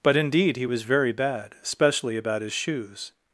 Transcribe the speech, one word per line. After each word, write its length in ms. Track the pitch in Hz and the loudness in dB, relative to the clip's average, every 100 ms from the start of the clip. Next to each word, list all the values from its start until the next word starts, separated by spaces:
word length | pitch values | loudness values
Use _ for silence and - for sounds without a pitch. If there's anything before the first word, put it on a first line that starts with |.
But 140 | 143 143 | 4 4
indeed 400 | 151 156 190 123 | 4 2 2 0
he 80 | |
was 180 | 123 120 | -2 -4
very 300 | 110 139 127 | 0 2 2
bad, 420 | 113 135 120 104 - | 0 -4 -4 -10 -12
especially 540 | - - 147 - 127 110 | -12 2 2 4 -4 -4
about 260 | 110 107 | -2 -4
his 120 | 107 | -4
shoes. 580 | - - 147 101 101 - _ _ | -6 -4 -6 -8 -14 -18 _ _